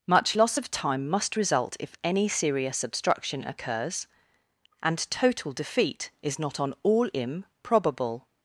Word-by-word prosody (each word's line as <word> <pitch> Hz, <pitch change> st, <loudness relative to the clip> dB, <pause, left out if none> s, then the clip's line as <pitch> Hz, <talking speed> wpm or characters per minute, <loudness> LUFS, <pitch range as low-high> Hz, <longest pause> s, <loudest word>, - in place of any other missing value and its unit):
Much 180 Hz, +3 st, +5 dB
loss 225 Hz, +5 st, +5 dB
of 285 Hz, -4 st, -2 dB
time 135 Hz, -1 st, -1 dB
must 200 Hz, +5 st, 0 dB
result 190 Hz, -, +1 dB
if 150 Hz, -, -10 dB
any 195 Hz, +5 st, +2 dB
serious 135 Hz, -9 st, 0 dB
obstruction 125 Hz, -, -1 dB
occurs, -, -, -4 dB, 0.8 s
and 160 Hz, 0 st, 0 dB
total 250 Hz, -, +2 dB
defeat 150 Hz, -, -1 dB
is 145 Hz, -1 st, -3 dB
not 150 Hz, -3 st, -4 dB
on 140 Hz, -1 st, -1 dB
all 225 Hz, +4 st, +4 dB
im 135 Hz, +9 st, -4 dB, 0.2 s
probable. 130 Hz, -, +1 dB
155 Hz, 140 wpm, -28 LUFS, 135-210 Hz, 0.8 s, Much